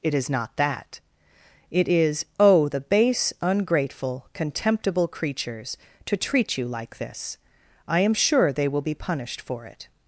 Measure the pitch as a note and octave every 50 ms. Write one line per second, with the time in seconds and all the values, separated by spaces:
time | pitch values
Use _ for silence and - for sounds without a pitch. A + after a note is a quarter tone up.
0 | - D#3+ D3 C#3 B2+ - C#3 B2 A2+ - _ - D3 D3 C3 - - _ - -
1 | _ _ _ _ _ _ _ _ - - _ _ _ _ - F3+ F3 - F3 E3+
2 | D#3+ D#3 D3+ D3+ - _ _ - G#3 G3+ F#3+ E3 D3 D3 D3 C#3 C3+ _ G3+ G#3
3 | A#3 B3+ B3 - - - - _ - F3+ F#3+ G3+ G3 - E3+ D3+ C#3 C#3 - -
4 | - C3 B2+ C3 - _ _ - E3 D3+ - - - A3 A3+ G#3+ - G3+ E3+ F3+
5 | F3 E3 - - E3+ D3 C#3 - - B2 A#2 A2 A2 - - _ - - _ _
6 | - - G#3 - - - - C4+ A3 - - - B2 A#2+ A#2+ A2+ A#2 - - -
7 | A#2 A2 - - - - - _ _ _ _ _ _ _ _ _ _ - D#3+ F3
8 | F#3+ G#3+ A3 - - - D4+ C#4 G3 D3 C3+ - C#3+ C#3+ C#3 C#3+ C#3 D#3 D3+ _
9 | - - E3+ C#3+ A#2+ - - - - - C3 A#2 A#2+ G2+ - _ - _ _ _
10 | _